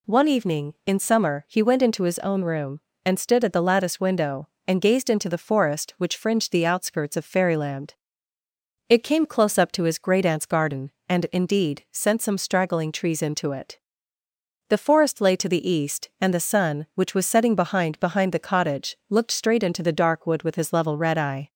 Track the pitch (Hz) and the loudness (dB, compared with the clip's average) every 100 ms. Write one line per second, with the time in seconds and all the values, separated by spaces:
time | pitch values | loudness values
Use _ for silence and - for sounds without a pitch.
0 | - 233 302 262 190 151 147 - - 196 | 2 2 4 2 0 -2 -4 -8 -2 -2
1 | - 226 175 143 _ 220 214 254 247 214 | 2 2 2 -2 _ 0 2 4 2 2
2 | 175 170 196 196 175 160 139 143 _ _ | -2 -2 -4 -2 -2 -4 -6 -10 _ _
3 | 190 185 - 240 226 180 175 190 180 - | -2 -2 2 2 2 0 2 2 0 -2
4 | 190 180 147 135 151 _ - 185 202 254 | -2 0 -2 -4 -12 _ -2 2 2 2
5 | - 208 196 170 - 214 156 151 - _ | 2 -2 -2 -8 0 2 2 0 -8 _
6 | 175 - 220 226 - 175 165 180 - - | -6 -4 -2 -2 0 0 0 -2 -4 -6
7 | 147 165 - 185 185 160 143 139 143 _ | -4 -6 -2 0 2 0 -2 -6 -12 _
8 | _ _ _ _ _ _ _ _ _ 233 | _ _ _ _ _ _ _ _ _ 2
9 | - 311 302 - 208 - 175 - 165 160 | 4 0 2 2 2 4 0 0 -2 -2
10 | - 185 185 156 - 160 156 139 135 _ | 0 2 2 0 -2 -2 -2 -4 -10 _
11 | - 180 170 180 180 202 165 143 _ - | -2 -2 0 -2 0 2 0 -4 _ -2
12 | 208 226 - 196 - 185 185 170 156 - | -2 0 -2 -4 -2 0 0 -2 -4 -4
13 | 175 160 151 151 151 135 - - _ _ | -4 -2 -4 -4 -6 -6 -12 -20 _ _
14 | _ _ _ _ _ _ _ 208 - 311 | _ _ _ _ _ _ _ -2 4 4
15 | 294 - 196 185 180 175 180 165 147 - | 4 2 0 2 0 -2 0 0 -2 -8
16 | - _ 190 175 - 214 170 147 156 - | -12 _ 0 0 0 0 0 -4 -6 -4
17 | 185 190 180 226 233 190 175 190 165 156 | -2 -2 2 2 2 0 0 0 -2 -2
18 | 175 202 190 - - 185 170 139 - - | -2 0 0 -2 -2 -2 0 -4 -8 -14
19 | _ 208 226 - 226 233 190 175 170 156 | _ -2 0 -4 0 0 0 -2 -2 2
20 | 165 165 - 160 165 170 156 165 160 147 | 0 0 -2 -2 -2 -4 -2 0 0 -2
21 | 165 160 147 135 139 | 0 0 -2 -6 -10